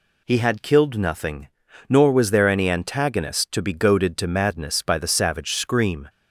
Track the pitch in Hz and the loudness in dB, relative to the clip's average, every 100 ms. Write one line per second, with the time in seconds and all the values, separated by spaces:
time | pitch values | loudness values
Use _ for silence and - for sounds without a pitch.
0 | _ _ - 123 117 107 - 147 151 113 | _ _ -2 0 0 -2 2 4 4 -2
1 | 90 78 80 73 71 _ _ - _ 135 | -2 -2 -6 -8 -16 _ _ -20 _ 4
2 | 143 131 107 104 101 98 92 87 87 139 | 6 4 4 4 4 2 0 -2 -4 -4
3 | 143 110 71 - - - 92 82 107 98 | -2 -2 -4 -6 -4 -4 -6 0 2 2
4 | 90 82 87 92 101 82 76 - - 82 | 0 -2 -4 -2 -2 -4 -8 -6 -4 -4
5 | 82 - 92 78 71 - - 123 107 78 | -2 -2 -2 -4 -8 -8 -4 -2 -2 -4
6 | 71 _ _ | -12 _ _